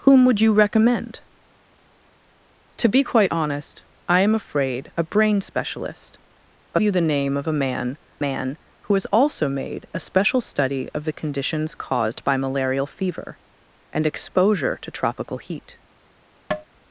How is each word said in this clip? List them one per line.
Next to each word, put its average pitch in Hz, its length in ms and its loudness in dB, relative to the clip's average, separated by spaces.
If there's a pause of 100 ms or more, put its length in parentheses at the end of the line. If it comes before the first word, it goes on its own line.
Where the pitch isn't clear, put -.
"Whom 262 220 8
would 233 160 4
you 220 100 4
recommend?" 214 680 2 (1600)
"To 226 120 4
be 254 140 4
quite 220 280 2
honest, 151 540 -4 (240)
I 180 120 4
am 208 120 4
afraid 139 640 -2
a 165 80 -2
brain 208 380 2
specialist. - 800 -8 (520)
But 214 100 2
you 208 120 2
the 185 80 0
name 143 360 0
of 143 120 -4
a 151 120 -2
man 127 380 -4 (240)
man 135 360 -4 (240)
who - 120 -2
has 190 180 0
also 233 380 0
made 135 420 -6
a 170 80 -6
special - 400 0
study 135 540 -2
of 151 100 -4
the 156 80 -2
conditions 151 640 -4
caused 113 500 -2
by 135 140 2
malarial 135 480 0
fever, - 520 -6 (540)
and 151 140 0
exposure 156 760 0
to - 100 -12
tropical - 460 -4
heat." - 420 -12 (1120)